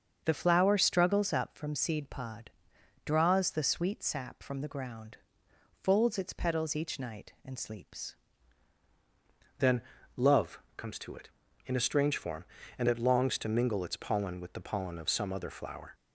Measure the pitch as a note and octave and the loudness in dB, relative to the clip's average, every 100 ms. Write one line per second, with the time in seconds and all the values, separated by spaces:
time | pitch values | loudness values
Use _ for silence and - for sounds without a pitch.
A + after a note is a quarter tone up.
0 | _ _ - D#3 F3 F3 F#3+ G3+ - - | _ _ -2 0 4 6 6 4 2 4
1 | F3+ G3+ G#3 C#3+ - - D3+ D3 - D#3 | 4 4 2 0 -2 -6 -6 -4 -2 -2
2 | C#3+ - A#2 A2 A2+ _ _ _ _ _ | -4 -6 -6 -8 -14 _ _ _ _ _
3 | - D#3 E3+ F#3+ F#3 - C#3+ - F3+ G#3 | 0 2 4 4 2 0 -2 0 -2 -2
4 | - C#3 B2 - - C#3 D3 C#3 B2+ A2+ | -6 -6 -8 -12 -8 -6 -4 -6 -6 -8
5 | A2 - _ _ _ _ _ _ - G3+ | -12 -16 _ _ _ _ _ _ 4 6
6 | A#3 G3 F#3 - F3 D#3+ D#3+ D3+ D#3+ - | 4 2 -6 0 0 2 -2 -4 -4 -6
7 | B2 G#2+ - _ - B2+ - A2 - - | -6 -8 -14 _ -12 -10 -8 -10 -10 -12
8 | - - _ _ _ _ _ _ _ _ | -12 -12 _ _ _ _ _ _ _ _
9 | _ _ _ _ _ _ C3 B2 - - | _ _ _ _ _ _ 2 2 -4 -20
10 | - - B2+ C3+ F2 - _ - A2 - | -16 2 4 4 2 -10 _ -12 -10 -10
11 | - - - _ _ _ - B2+ - D3 | -10 -12 -16 _ _ _ -4 -2 2 2
12 | C#3+ - E2+ D#2 - - - - A#2+ A2+ | 2 0 -4 -8 -10 -20 -18 0 0 4
13 | A#2+ B2+ C3 - A2+ A2 B2 G#2 F2 - | 4 4 2 0 0 2 2 0 -2 -6
14 | - G#2+ G2 F2+ F2+ F#2+ - G2+ F#2 E2+ | -2 0 0 -4 -8 -10 -6 -4 -4 -4
15 | D#2+ - G2 F#2+ E2+ - D2+ C#2+ D#2 - | -4 -2 -2 -4 -6 -8 -10 -10 -12 -20
16 | _ | _